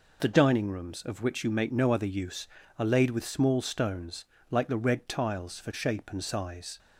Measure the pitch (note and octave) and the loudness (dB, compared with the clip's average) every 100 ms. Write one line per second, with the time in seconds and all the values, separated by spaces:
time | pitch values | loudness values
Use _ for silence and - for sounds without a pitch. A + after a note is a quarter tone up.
0 | _ _ B2 D#3+ C3+ A#2+ G#2 F#2 F2 - | _ _ 4 6 6 6 2 -4 -8 -8
1 | - G2+ A#2+ - A#2 A2 A2+ A#2+ B2+ A2+ | -8 -2 -2 -2 -2 0 0 2 2 2
2 | G2+ F#2+ F2+ - - - - - A2 B2 | 0 -4 -6 -8 -14 -20 -20 -4 2 4
3 | B2+ A#2 - - C3+ C3 - - A2+ F#2 | 4 0 -6 2 2 2 -2 -2 -2 -2
4 | E2+ - - _ _ A#2+ B2 A2+ B2 A#2+ | -8 -12 -16 _ _ 0 0 0 2 0
5 | - - A#2 G2 F2 - - - C3+ G#2+ | -2 -2 -2 -2 -6 -10 -10 -4 -2 -2
6 | - F#2+ - A2 F2+ F2 - - _ | -6 -8 -4 -4 -6 -10 -14 -16 _